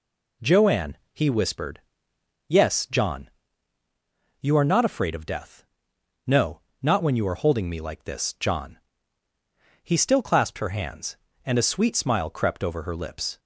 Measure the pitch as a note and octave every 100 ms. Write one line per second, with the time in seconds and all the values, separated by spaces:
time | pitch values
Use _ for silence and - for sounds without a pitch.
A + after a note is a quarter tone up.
0 | _ _ _ _ A2 F#3 G#3+ A2 D2+ -
1 | _ - D3+ A2+ F#2 - D2+ - _ _
2 | _ _ _ _ _ F3 B2 - - -
3 | G2+ C2+ C2 _ _ _ _ _ _ _
4 | _ _ _ _ C3+ D3 C#3+ G3+ A#3+ -
5 | F2 D#2+ D#2+ D#2 - - _ _ _ _
6 | _ _ - C3+ E2+ - _ _ C3+ F#3+
7 | E3 A#2+ G2 F2 D3+ A#2+ F2 E2 D#2 D#2
8 | - C2 - - G#2 E2 C#2 - _ _
9 | _ _ _ _ _ _ _ _ - E3
10 | - C4+ - D#3 A2+ - G2 G2+ D2+ D#2
11 | - - _ _ - B2 - - A3+ -
12 | C#3 G#2+ D#2+ - F2+ - F#2 D#2+ D#2 E2+
13 | E2 - - -